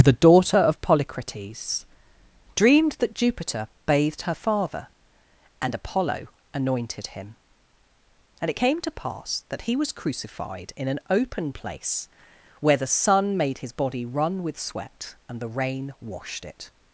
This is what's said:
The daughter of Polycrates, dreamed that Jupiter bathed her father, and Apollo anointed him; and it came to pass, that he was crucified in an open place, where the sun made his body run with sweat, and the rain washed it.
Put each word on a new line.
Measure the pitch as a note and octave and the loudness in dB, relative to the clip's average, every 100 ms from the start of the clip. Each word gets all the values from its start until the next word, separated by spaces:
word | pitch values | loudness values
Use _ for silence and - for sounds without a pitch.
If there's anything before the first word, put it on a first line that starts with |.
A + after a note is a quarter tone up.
The | C3+ | 6
daughter | B2 E3+ F3+ F3+ G3+ | 8 10 10 8 4
of | A#2+ - | 4 0
Polycrates, | - D#3 C#3 - - G#2+ G2+ A2 - - - - _ _ - _ _ | 2 2 2 -8 -10 -10 -12 -12 -8 -10 -10 -20 _ _ -20 _ _
dreamed | - G#3+ D4 D#4+ - | 2 6 6 4 0
that | - | -4
Jupiter | - A#3+ A#3+ - - G#2+ _ | 0 0 0 -6 -6 -8 _
bathed | - D3 D3+ - | 2 4 2 -2
her | - | -6
father, | E3 - G#3 F3 D3+ - _ _ _ _ _ _ _ | -2 0 0 -2 -6 -12 _ _ _ _ _ _ _
and | C3 | -6
Apollo | A#2+ - F#3+ E3+ F#2 - _ _ | -6 -4 -2 -2 -4 -8 _ _
anointed | C#3+ C3 B2+ A#2 - - | -4 0 -2 -4 -10 -10
him; | G2 G2+ - _ _ _ _ _ _ _ _ _ _ | -12 -14 -18 _ _ _ _ _ _ _ _ _ _
and | E3 | -4
it | - | 0
came | B3 E4 | 2 2
to | D#4+ | -4
pass, | - B2+ - - - _ | -6 -8 -8 -10 -10 _
that | - | -8
he | - B3+ | -2 -2
was | D4+ | -2
crucified | - D#3+ - - - - F#2 F#2 | -4 -6 -6 -10 -10 -10 -10 -14
in | - C3 | -6 -4
an | C#3 _ | -4 _
open | G3 B3+ - D#3 | 0 0 -4 -6
place, | - - D3+ - - - _ - - _ _ | -6 -10 -8 -8 -8 -10 _ -20 -20 _ _
where | D3+ C#3 | 2 2
the | C3 | 2
sun | - - G3 G3+ G3 | 0 4 4 2 0
made | C#3+ C3 | -2 -4
his | B2 | -10
body | - C3+ B2 A#2+ | -4 -4 -2 -6
run | C3+ D#3 F#3+ | -2 -2 -2
with | E3+ - | -6 -8
sweat, | - - - _ - - - | -10 -10 -12 _ -18 -16 -12
and | A#2+ | -8
the | A#2 | -6
rain | A#2+ C3 C3 C#3 - | -4 -4 -4 -8 -10
washed | A#2 F#2+ - - E2 | -12 -10 -10 -12 -14
it. | - - _ _ | -16 -20 _ _